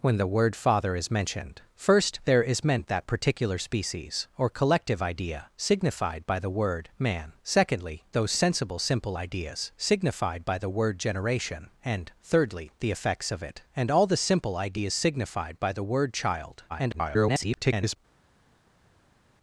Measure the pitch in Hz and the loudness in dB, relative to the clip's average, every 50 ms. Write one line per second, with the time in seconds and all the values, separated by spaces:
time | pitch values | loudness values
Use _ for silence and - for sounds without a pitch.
0 | - 135 117 101 101 92 98 110 113 113 101 - - 131 110 101 98 98 90 87 | 4 4 4 4 2 2 4 4 4 4 2 2 4 4 4 4 4 0 -2 -2
1 | 85 - 113 104 98 - - - - 69 - - - _ _ - - - 196 208 | -2 0 0 0 0 -2 -4 -6 -8 -10 -14 -18 -20 _ _ -2 4 6 6 6
2 | - - - - - - 131 123 113 127 123 - - 151 135 113 - - 98 90 | 6 2 -6 -2 2 4 6 6 6 4 0 0 2 0 0 0 0 -2 -2 -2
3 | - - 120 - - 147 - - 123 104 92 90 - - - 107 92 - - 92 | 0 -2 -2 0 2 0 0 2 0 -2 0 -2 -2 -2 -2 -2 -2 -2 -6 -8
4 | 73 82 - - - _ _ - 131 120 _ - 143 139 165 160 _ - 113 90 | -10 -8 -8 -8 -8 _ _ -2 -2 -2 _ 2 4 4 4 2 _ -2 -2 0
5 | 95 87 85 80 92 85 78 76 - - _ - - - 208 190 190 151 - - | 0 -2 -2 -4 -4 -4 -4 -6 -10 -16 _ -8 0 0 2 2 2 -2 0 0
6 | 104 85 80 82 - - 95 92 90 98 92 107 107 98 87 82 80 - - - | -4 -4 -4 -6 -4 -2 -2 -2 -2 -2 -2 0 0 0 0 -2 -6 -12 -6 -2
7 | 135 117 92 82 76 78 - - _ - - 196 190 - 135 92 90 85 78 - | -2 0 0 -2 -6 -12 -18 -14 _ 2 4 4 4 4 0 -4 -4 -8 -10 -12
8 | _ _ - 120 110 104 - - 175 180 170 - - 92 90 85 - - 135 117 | _ _ 0 0 2 2 2 2 2 2 2 0 -4 -4 -4 -4 0 0 0 0
9 | - 110 92 82 90 87 - 95 82 73 67 - - - - - - - 208 196 | 0 -4 -4 -4 -6 -6 -6 -6 -6 -6 -8 -8 -10 -10 -8 -8 0 0 2 2
10 | 190 143 - - - 90 85 85 82 - 92 92 - 95 95 107 113 110 101 87 | 2 -2 0 0 -2 -2 -2 -4 -2 -2 -2 0 -2 -2 0 0 0 0 0 -2
11 | - 117 98 95 98 113 127 120 - - 87 78 - - _ _ - 131 113 95 | -2 -2 -2 0 0 0 -2 -2 -2 -6 -8 -10 -12 -20 _ _ -4 -4 -2 -2
12 | 82 - - _ _ - - 165 151 107 92 85 80 78 _ _ - 113 92 - | -4 -10 -16 _ _ 2 4 4 4 2 -2 -10 -10 -12 _ _ -2 -2 -2 0
13 | - 107 90 _ - - 110 82 98 - - - - _ _ 135 127 117 139 170 | 0 -2 -2 _ -4 -6 -6 -6 -8 -12 -12 -16 -20 _ _ -4 -2 2 4 4
14 | 208 190 185 - - - 190 175 - 107 92 87 98 101 98 107 101 95 - - | 4 4 2 0 2 2 2 2 2 -2 -4 -2 -4 -4 -4 -4 -4 -2 -2 0
15 | - 170 147 135 104 - - 101 82 80 80 _ - 95 98 113 101 101 120 135 | 0 0 0 0 -6 -4 -4 -6 -6 -6 -6 _ -2 -2 -2 -2 -4 -2 0 0
16 | 143 131 - - - 107 87 80 73 - - - - _ - - 139 120 - 80 | 0 -2 -2 -2 -2 0 -2 -2 -6 -12 -16 -20 -12 _ -4 -2 -2 -2 -2 -2
17 | 85 78 73 107 107 107 - - - 101 110 - - 139 117 101 92 110 - _ | -4 0 2 2 2 2 2 0 0 -2 -4 0 0 0 0 2 -2 -2 -4 _
18 | _ _ _ _ _ _ _ _ _ _ _ _ _ _ _ _ _ _ _ _ | _ _ _ _ _ _ _ _ _ _ _ _ _ _ _ _ _ _ _ _
19 | _ _ _ _ _ _ _ _ | _ _ _ _ _ _ _ _